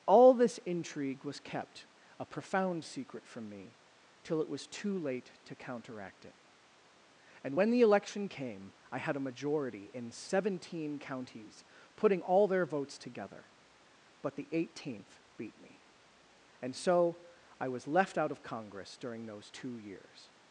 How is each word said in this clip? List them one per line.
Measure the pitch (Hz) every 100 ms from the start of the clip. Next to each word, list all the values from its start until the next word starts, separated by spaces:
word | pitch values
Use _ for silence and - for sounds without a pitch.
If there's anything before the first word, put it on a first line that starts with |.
All | - 208 254
this | 247 240 -
intrigue | - 175 151 156 139 131
was | 143 135
kept | - 147 - - - - - -
a |
profound | 131 - - 196 190 170
secret | - 139 123 117 -
from | 123 107
me, | 101 95 - - - - -
till | - 160
it | 151
was | 143 -
too | - 208 190
late | 147 127 - -
to | -
counteract | 139 - 123 113 107 95 -
it; | 101 - - - _ _ - - - - - -
and | 135
when | 139 214
the | 247
election | 226 202 - 208 202
came, | - 131 98 95 - -
I | 127
had | 160 139
a |
majority | 135 123 143 151 131 107 98
in | 127 117
seventeen | - - 190 202 180 - 170 151 143
counties, | - 131 127 117 107 - - - - -
putting | 214 185
all | - 185 208
their | 185
votes | 165 147 139 -
together, | 131 120 98 - - - - - - - - -
but | 147
the | - 135
eighteenth | 165 165 - 151 107 - - -
beat | - 117 -
me; | - - - - - _ - - - -
and | 127
so | 127 - 175 175 170 - - - -
I | 131
was | 123 143
left | 165 190 175
out | 151
of | 139
Congress | - 120 107 98 90 -
during | 127 113
those | 113 104 101
two | - 127 120
years. | 104 92 - - - - -